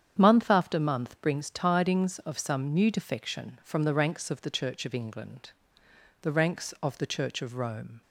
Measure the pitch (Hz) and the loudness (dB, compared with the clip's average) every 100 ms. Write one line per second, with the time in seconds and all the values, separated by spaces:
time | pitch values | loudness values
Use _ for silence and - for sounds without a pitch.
0 | _ - 202 233 - 196 - 165 151 131 | _ 6 8 8 6 4 4 0 0 -2
1 | 120 - 156 143 143 - 180 175 180 185 | -6 -4 -2 -2 -6 -2 2 2 2 2
2 | 185 - - 143 - 135 139 156 220 208 | 0 -4 -8 -6 -4 -2 0 2 2 2
3 | - 117 - - 117 123 - 160 151 147 | -4 -8 -6 -10 -10 -16 -6 -2 2 2
4 | 151 - - 147 151 - 131 - 127 127 | 0 -2 -8 -6 -6 -4 -4 -6 -6 -6
5 | 113 110 104 120 - _ _ _ _ - | -6 -10 -12 -16 -20 _ _ _ _ -20
6 | _ _ 165 151 160 165 - - 139 - | _ _ -2 2 2 0 -10 -6 -6 -4
7 | 143 - 131 - 127 123 120 110 120 113 | -6 -4 -4 -4 -8 -6 -6 -6 -12 -16
8 | _ | _